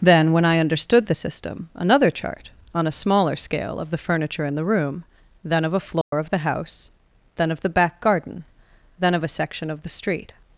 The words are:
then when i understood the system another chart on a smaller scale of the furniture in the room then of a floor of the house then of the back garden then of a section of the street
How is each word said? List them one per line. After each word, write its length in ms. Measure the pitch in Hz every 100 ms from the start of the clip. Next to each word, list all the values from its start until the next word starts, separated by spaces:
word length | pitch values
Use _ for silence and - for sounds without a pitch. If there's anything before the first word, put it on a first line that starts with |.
then 280 | 180 165 160
when 140 | 165
i 120 | 165 165
understood 480 | 160 156 - 240
the 80 | 220
system 560 | 160 - - - - 165
another 340 | - 175 269 196
chart 420 | - - - - - -
on 140 | 170 160
a 40 |
smaller 440 | - 202 202 165
scale 460 | 131 - 156 98 -
of 100 | 156
the 60 | 165
furniture 480 | - 165 151 -
in 100 | 147
the 80 | 147
room 400 | 165 214 143 156 - _ _ _
then 220 | 165 165
of 80 | 160
a 80 | 185
floor 380 | - 165 - 147
of 100 | 156
the 100 | 180
house 500 | 151 127 160 - - _ _ _ _
then 160 | - 165
of 100 | 160
the 60 | 180
back 300 | 175 175 _
garden 460 | 220 180 - 135 - _ _ _ _ -
then 160 | 180
of 120 | 175
a 40 | 160
section 400 | - 151 - 156
of 140 | 151
the 60 | 165
street 440 | - - 175 - - _